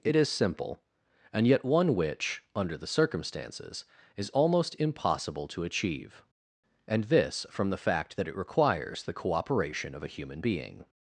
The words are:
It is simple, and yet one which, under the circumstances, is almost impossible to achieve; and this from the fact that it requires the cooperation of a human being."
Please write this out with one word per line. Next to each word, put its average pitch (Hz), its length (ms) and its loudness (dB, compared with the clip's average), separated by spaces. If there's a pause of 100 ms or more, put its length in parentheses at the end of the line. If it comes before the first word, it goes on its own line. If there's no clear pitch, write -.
It 151 120 2
is 151 140 6
simple, - 500 0 (540)
and 110 140 4
yet 131 180 6
one 156 300 4
which, - 480 -2 (120)
under 90 220 -2
the - 100 -10
circumstances, - 960 -2 (320)
is 101 140 -6
almost 165 480 2
impossible 147 720 -2
to - 160 -4
achieve; - 580 -4 (640)
and 113 180 0
this 117 460 2
from 98 200 0
the 92 60 0
fact 85 400 -2
that 87 120 -2
it 78 80 -10
requires 98 680 0
the - 100 -8
cooperation 82 840 -2
of 73 80 -8
a 78 40 -6
human 73 340 -10
being." 69 460 -4 (200)